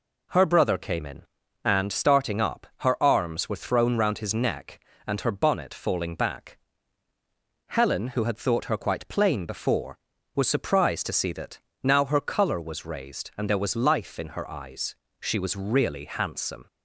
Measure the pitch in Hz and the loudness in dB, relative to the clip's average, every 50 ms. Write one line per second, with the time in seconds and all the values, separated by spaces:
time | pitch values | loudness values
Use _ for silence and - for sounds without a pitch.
0 | _ _ _ _ _ _ - 180 190 156 170 170 147 107 98 90 - - 90 82 | _ _ _ _ _ _ 4 4 4 6 6 6 6 6 2 -2 0 -2 -2 -2
1 | 76 71 71 71 - _ _ _ _ _ _ _ _ 113 101 98 95 101 - - | -2 -6 -10 -12 -16 _ _ _ _ _ _ _ _ 2 2 2 2 0 -2 0
2 | - 151 143 139 131 - 101 104 110 80 - - - - _ _ - 131 127 - | 4 4 4 4 4 0 0 0 0 0 -2 -6 -16 -20 _ _ 0 0 2 4
3 | 147 143 131 107 87 82 80 82 - - 104 - - - 123 120 120 120 123 113 | 4 4 4 4 2 0 -4 -6 -4 -4 -6 -6 -2 0 2 4 4 4 4 2
4 | 107 107 104 - 113 98 104 113 123 113 78 71 - - - _ _ _ _ _ | 2 2 0 -2 -4 -2 -2 0 0 -2 -2 -4 -10 -16 -20 _ _ _ _ _
5 | _ - 104 101 - 123 104 98 - 156 127 85 69 65 - - - 107 92 87 | _ -4 -4 0 0 -2 0 2 2 2 2 0 -4 -10 -14 -6 -2 -2 0 0
6 | 85 85 82 - 120 104 71 - _ - - _ _ _ _ _ _ _ _ _ | -2 -4 -2 -2 -2 -2 -2 -8 _ -20 -20 _ _ _ _ _ _ _ _ _
7 | _ _ _ _ _ _ _ _ _ _ _ _ _ _ - 233 240 185 110 90 | _ _ _ _ _ _ _ _ _ _ _ _ _ _ 0 2 2 2 2 0
8 | 107 127 - 131 107 117 110 - - 131 117 117 - - 113 - - 104 95 - | -2 -2 -2 -2 -2 -2 -2 -2 0 0 0 0 0 -2 -4 -2 0 -2 -2 -2
9 | - _ - 208 208 196 143 101 87 80 104 - - 143 117 80 64 67 65 _ | -4 _ 0 2 2 2 2 0 -4 -6 -8 -2 0 2 2 2 0 -4 -12 _
10 | _ _ _ _ _ _ _ 139 131 - - 147 - - - 196 180 117 85 - | _ _ _ _ _ _ _ -2 0 0 -2 -2 0 2 2 4 4 2 0 -2
11 | - - 98 - - 92 82 - 71 - - - _ _ _ _ - 135 139 143 | -4 -4 -2 -2 -2 -2 -4 -6 -10 -10 -14 -20 _ _ _ _ 0 2 2 2
12 | 143 127 151 147 - - - - 202 165 107 87 80 80 78 - - 82 80 71 | 2 2 0 0 0 0 0 0 2 2 0 -2 -4 -6 -8 -8 -6 -8 -8 -8
13 | 67 69 67 - - - _ - 107 101 104 95 101 98 - 113 120 147 156 127 | -8 -10 -12 -12 -14 -12 _ -6 -2 0 0 0 0 -2 0 0 2 2 2 0
14 | - - - - 82 78 - 87 - - 78 73 69 65 - - - - - _ | -4 -8 -10 -8 -8 -8 -6 -8 -8 -8 -10 -10 -10 -12 -10 -10 -10 -10 -10 _
15 | _ _ _ _ - - - 101 90 92 - 98 98 101 113 139 123 87 73 69 | _ _ _ _ -6 -2 -2 0 0 -2 -2 -4 -2 2 2 2 2 2 -2 -6
16 | 73 - - - 101 85 71 - - - 67 58 62 _ _ _ | -10 -10 -4 -4 -4 -4 -4 -8 -8 -8 -10 -12 -16 _ _ _